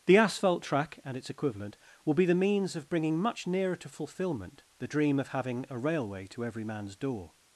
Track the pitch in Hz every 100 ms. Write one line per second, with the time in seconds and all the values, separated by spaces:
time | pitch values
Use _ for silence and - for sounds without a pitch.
0 | - 190 208 - 196 175 - 139 156 -
1 | 139 127 - - 147 101 104 - - -
2 | - 147 180 175 196 202 190 165 143 175
3 | 156 160 220 - 180 185 185 175 139 -
4 | 151 - 185 127 90 - _ _ 123 151
5 | 151 139 131 135 127 123 131 127 143 165
6 | 107 95 95 - 120 113 110 107 101 98
7 | 139 113 82 _ _